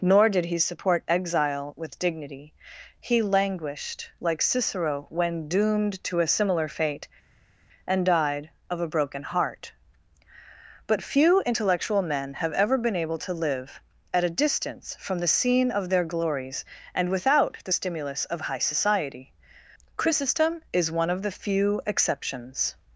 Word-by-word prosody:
Nor 200 +4 +7
did 185 -4 +1
he 170 0 -2
support 175 +1 +1
exile 150 -5 0
with 160 -1 -10
dignity; 150 -4 -4 0.5
he 235 -2 +2
languished 195 -8 -1
like 165 -2 -1
Cicero 165 - +1
when 170 -2 -2
doomed 210 0 +1
to 175 -2 0
a 165 - 0
similar 175 -7 +2
fate, 150 -2 -3 0.8
and 185 0 +1
died 155 -4 +1 0.2
of 175 -1 -3
a 170 - -1
broken 145 -3 -2
heart. 175 +4 -3 1.2
But - - +1
few 335 +7 +5
intellectual 205 -3 +1
men 140 -5 -3
have 165 +1 -3
ever 220 +9 +3
been 235 -3 0
able 165 -2 -2
to 180 - -4
live 140 -6 -4 0.3
at 180 0 +2
a 170 -1 -2
distance 300 - -1
from 190 -2 -4
the 175 - -2
scene 250 +8 +4
of 200 -6 -2
their 180 -2 +3
glories, 155 -6 -3 0.3
and 180 0 0
without 265 +10 +3
the 185 - -1
stimulus 160 -7 -1
of 170 -1 -5
high - - -3
society. 155 -7 0 0.6
Chrysostom 315 +2 +2
is 170 -3 +1
one 165 +1 +1
of 185 +2 -2
the 205 -2 -2
few 200 +1 0
exceptions. 130 -9 0
175 Hz, 145 wpm, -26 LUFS, 155-200 Hz, 1.2 s, Nor